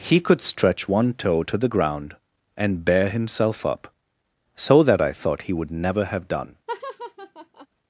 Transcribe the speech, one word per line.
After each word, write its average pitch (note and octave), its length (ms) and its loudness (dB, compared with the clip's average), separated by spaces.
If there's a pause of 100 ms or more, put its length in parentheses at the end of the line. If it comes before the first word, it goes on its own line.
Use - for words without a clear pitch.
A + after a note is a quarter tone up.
"He E3+ 160 4
could E3+ 220 2
stretch - 480 0
one A#2 240 2
toe E2 300 0
to E2 160 -4
the A#2+ 100 0
ground D2+ 520 -2 (380)
and G2 300 -2
bear F#2+ 240 2
himself A2 560 -2
up, - 300 -6 (600)
so D3+ 300 6
that G#2+ 160 4
I C#2+ 140 0
thought - 340 -4
he F#2+ 60 -2
would D#2+ 180 -4
never F#2 320 -2
have F#2 240 -6
done. C#2+ 280 -6 (1300)